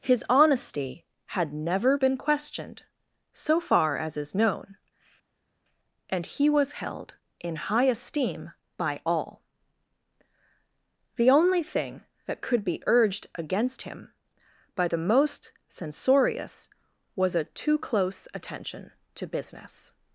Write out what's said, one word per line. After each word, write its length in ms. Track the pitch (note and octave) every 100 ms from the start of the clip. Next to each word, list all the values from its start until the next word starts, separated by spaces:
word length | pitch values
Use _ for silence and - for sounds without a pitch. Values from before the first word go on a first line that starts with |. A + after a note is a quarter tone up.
His 220 | - B3 -
honesty 760 | C4 D#4 B3+ - D3 C3+ B2+ _ _ -
had 260 | G3+ D#3+
never 420 | D3 D#3+ F#3+ A#3+
been 240 | C#4 C4+ C4
questioned, 680 | - D4 - - - - _ _ _ _ _
so 260 | - - E4
far 400 | - F#3+ D#3 C#3
as 180 | D#3+ D3+
is 160 | D3
known, 440 | F#3 A3 D3+ - G3 _ _ _ _ _ _ _ _ _ _ _ _ _
and 160 | F#3 F3
he 240 | - D4
was 340 | D4 C#4 -
held 320 | G3 - - - _ _
in 320 | F3 D#3+ -
high 140 | A3 C4+
esteem 680 | A3+ - D4 A#3 D#3+ D#3+ - _ -
by 240 | D#3+ D3 E3
all. 360 | E3+ A#2+ - _ _ _ _ _ _ _ _ _ _ _ _ _ _ _ _ _ -
The 140 | A#3+
only 320 | C#4+ F4+ F#4
thing 400 | D4+ F3+ C3 C3 _ _ -
that 160 | -
could 200 | - A#3+
be 200 | G3+ E3 -
urged 400 | A#3+ G#3+ F#3 - -
against 460 | D#3 F#3 B3 -
him 280 | - - - _ _ _ _ _ _ -
by 100 |
the 120 | F3 E3
most 560 | E3+ B3 D4 - - _ _
censorious 1000 | - D#3 - - C#4 G#3+ - F2+ - - _ _ _ _
was 200 | - F#3
a 100 | E3+
too 320 | D3+ - - D4+
close 500 | - G#3+ F#3 F#3+ -
attention 600 | - - D3+ - A#2+ - _ _ -
to 100 | F3+
business. 680 | D#3 - - - - - _ _